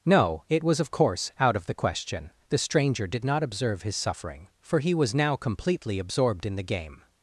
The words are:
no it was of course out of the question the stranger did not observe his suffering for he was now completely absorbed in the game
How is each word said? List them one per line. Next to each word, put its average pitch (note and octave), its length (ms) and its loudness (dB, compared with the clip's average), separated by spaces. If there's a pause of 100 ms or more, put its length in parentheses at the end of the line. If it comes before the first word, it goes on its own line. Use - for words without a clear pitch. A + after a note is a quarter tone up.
no G#2 440 4
it D#3+ 140 2
was D#3+ 160 2
of D#3+ 120 -2
course - 480 2
out B2 180 4
of F#2 100 -4
the - 80 -4
question E2 560 -4 (180)
the D3 80 0
stranger C3+ 500 2
did A#2+ 180 -4
not D3 180 0
observe G#2+ 400 -4
his G#2 140 -4
suffering D#2+ 520 -6 (120)
for - 180 0
he E3+ 160 0
was C3+ 180 2
now D3 220 2
completely A#2 640 -2
absorbed F#2+ 460 0
in G2 100 -4
the G2 80 -6
game E2+ 400 -6 (200)